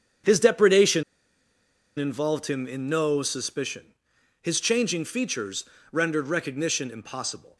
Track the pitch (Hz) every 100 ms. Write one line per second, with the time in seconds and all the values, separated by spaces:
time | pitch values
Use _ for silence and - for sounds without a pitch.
0 | _ _ - 202 226 220 208 190 202 165
1 | 147 _ _ _ _ _ _ _ _ -
2 | 143 120 151 151 - 135 127 131 135 160
3 | 151 147 135 131 - - 131 - _ _
4 | _ _ _ _ 170 165 - 233 226 170
5 | 151 247 254 - 101 98 - - _ 147
6 | 165 156 135 170 156 131 160 - 131 110
7 | - 131 117 90 73